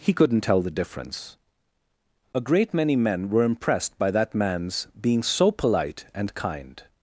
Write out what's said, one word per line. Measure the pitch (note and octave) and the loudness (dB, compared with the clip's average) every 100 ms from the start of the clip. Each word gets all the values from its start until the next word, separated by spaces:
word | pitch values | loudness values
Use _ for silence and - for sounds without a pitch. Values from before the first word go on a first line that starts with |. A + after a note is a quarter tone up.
He | - | 0
couldn't | F3 D3+ A2+ | 4 4 4
tell | - F#2+ | 4 2
the | F2+ | 2
difference. | D#2+ E2+ - B1+ - - - _ _ _ _ _ _ _ _ _ | -4 -6 -8 -12 -14 -16 -20 _ _ _ _ _ _ _ _ _
A | C3 | -6
great | A#2+ F3 A3 | 0 0 2
many | E3+ D#3 | 0 2
men | C3+ A2+ F2+ G2 | 2 2 0 0
were | A2 | 2
impressed | A#2 A2+ - C3 - _ | 2 0 -2 -2 -4 _
by | G2 | 0
that | G2+ A2 | 0 0
man's | A2 G2+ F2+ F2 - - - | -2 -2 -2 -4 -8 -10 -6
being | A#2+ A#2 | 0 0
so | A2 - F#3+ | 0 2 2
polite | G#3 B2+ F#2+ D2 - - | 2 0 0 -2 -10 -14
and | G2 G2+ | -8 -6
kind. | - G2 D2+ C2 B1+ - _ | -6 -8 -8 -12 -20 -20 _